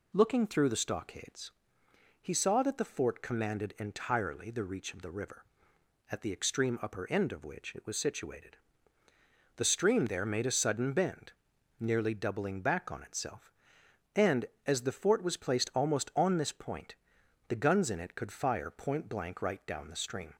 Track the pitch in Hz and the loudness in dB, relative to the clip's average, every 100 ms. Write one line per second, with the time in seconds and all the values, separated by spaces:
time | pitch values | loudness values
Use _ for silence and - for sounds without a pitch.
0 | _ 185 220 254 214 - 143 107 - 90 | _ 4 4 4 2 2 2 2 -2 -4
1 | - 82 - - - _ _ _ _ _ | -6 -16 -16 -16 -16 _ _ _ _ _
2 | _ _ - 175 196 226 269 - - - | _ _ -2 2 4 4 2 0 -4 2
3 | 123 - - 117 107 107 104 - 107 - | 2 2 -4 -2 0 -2 -4 -6 -8 -6
4 | - 120 92 69 95 117 92 95 - - | 0 0 0 -6 -8 -6 -4 -6 -8 -12
5 | 87 95 95 - _ _ _ _ _ _ | -10 -8 -8 -12 _ _ _ _ _ _
6 | _ - 110 90 - - 131 120 107 95 | _ -6 -6 -2 -2 2 0 0 -6 -8
7 | 92 180 170 80 76 71 - - - - | -2 0 0 -4 -10 -12 -12 -10 -8 -2
8 | 147 - 73 69 - - _ _ _ _ | -2 -4 -10 -12 -18 -20 _ _ _ _
9 | _ _ _ _ _ - 120 - 185 247 | _ _ _ _ _ 0 2 4 6 6
10 | 117 92 107 104 123 - 117 107 127 139 | 4 0 0 0 0 2 2 2 0 2
11 | 165 85 - _ _ _ _ _ 113 113 | 0 -2 -18 _ _ _ _ _ 0 2
12 | 110 110 107 101 101 95 98 180 - 67 | 2 0 -2 -2 -4 -2 0 0 -4 -12
13 | - - - 107 - _ _ - - _ | -8 -8 -8 -12 -20 _ _ -20 -20 _
14 | _ - 208 131 113 _ - 135 127 - | _ 4 6 4 0 _ 0 2 0 0
15 | 196 214 180 - - 123 - 127 151 139 | 2 2 2 -4 0 0 2 0 2 0
16 | - - 180 175 139 - - 85 - - | 0 2 4 2 0 -6 -8 -8 -10 -20
17 | _ _ _ _ _ 113 143 196 147 85 | _ _ _ _ _ 2 4 4 2 -2
18 | 85 - - - 139 107 73 - - 147 | -4 -6 -8 -2 0 0 -2 -6 -2 -2
19 | - 110 85 92 95 95 - 78 73 78 | -4 -6 -6 -4 -4 -4 -6 -8 -8 -10
20 | - 98 80 | -8 -8 -8